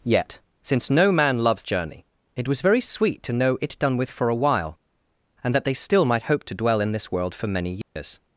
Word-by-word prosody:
Yet, - - 0 0.2
since 130 -4 +1
no 175 +8 +5
man 145 -8 +3
loves 115 -3 +1
journey, 85 -5 -5 0.3
it 125 +1 -5
was 140 -2 0
very 210 +7 +4
sweet 215 -3 0
to 120 - -4
know 130 +1 +2
it 150 - -5
done 135 -3 +1
with 130 0 -3
for 120 - -2
a 115 - +1
while, 105 - 0 0.6
and 125 - -1
that 140 - +1
they 135 - 0
still 190 +7 +4
might 120 -2 +1
hope 150 +2 -1
to - - -7
dwell 115 -2 +1
in 105 +1 -1
this 110 -1 -3
world 90 -1 -3
for 115 - -6
many 90 -3 -3
years. - - -8
125 Hz, 230 wpm, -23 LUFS, 110-140 Hz, 0.6 s, no